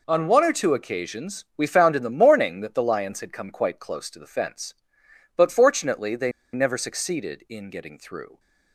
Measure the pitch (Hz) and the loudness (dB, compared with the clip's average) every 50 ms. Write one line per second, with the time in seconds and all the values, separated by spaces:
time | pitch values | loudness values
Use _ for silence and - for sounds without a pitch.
0 | _ - 160 160 160 160 214 285 339 339 - - - 170 139 113 - - 110 90 | _ 0 0 0 2 4 4 4 4 4 0 0 0 0 0 0 -2 -6 -6 -6
1 | 87 - - 107 147 - 101 - - _ _ - 151 143 - 180 170 165 151 139 | -6 -8 -10 -10 -10 -10 -14 -14 -18 _ _ -4 -4 2 4 4 4 6 4 0
2 | 123 113 120 143 220 285 311 254 123 87 85 95 104 107 _ 135 120 117 110 104 | -4 -6 2 6 6 6 6 6 2 -2 -4 -8 -10 -4 _ -2 0 2 0 0
3 | 98 98 104 - 113 92 - - 104 98 - - 113 92 85 _ - - 85 73 | -2 -6 -8 -10 -12 -12 -12 -12 -12 -12 -4 -2 -2 -2 -2 _ -10 -10 -10 -8
4 | - - - 85 73 - - 131 101 - - - - - _ _ _ _ _ _ | -10 -14 -16 -16 -20 -8 -6 -4 -4 -4 -6 -12 -14 -16 _ _ _ _ _ _
5 | _ _ - _ _ _ _ - 175 170 - - 247 277 285 - - 139 110 - | _ _ -20 _ _ _ _ 2 2 4 6 4 4 4 4 0 -4 -4 -4 -4
6 | 104 107 113 120 131 123 - _ _ _ - 127 135 131 127 120 - 113 - - | -4 -6 -4 -4 -4 -6 -6 _ _ _ -2 0 0 0 0 -4 -6 -8 -8 -8
7 | - - 180 147 101 82 71 71 _ _ 113 107 98 98 90 87 80 78 76 71 | -6 -4 -6 -6 -6 -8 -12 -12 _ _ -16 -16 -14 -12 -14 -14 -14 -14 -18 -18
8 | - - 92 78 58 - - _ _ _ _ _ _ _ | -18 -14 -14 -14 -14 -14 -20 _ _ _ _ _ _ _